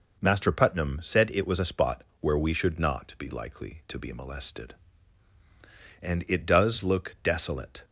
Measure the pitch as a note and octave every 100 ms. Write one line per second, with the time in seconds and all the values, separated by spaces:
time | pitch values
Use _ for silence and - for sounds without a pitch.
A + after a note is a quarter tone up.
0 | _ _ F#2+ G2+ - - C3 F2 D2 C#2+
1 | D#2+ A2 A2 F#2+ F#2+ F#2 F2 - B1+ B1
2 | - _ D#2+ D2 D#2 D#2+ F#2 D#2+ D#2+ B1+
3 | - - C2+ A#1+ A1+ - G#1 - - B1+
4 | B1+ A#1+ B1+ C#2+ - - A1+ - - _
5 | _ _ _ _ _ _ - - - -
6 | F2 F2 - F2+ D2+ F2 G#2+ A#2 F#2+ F#2+
7 | - - - E2 - C#2 - - -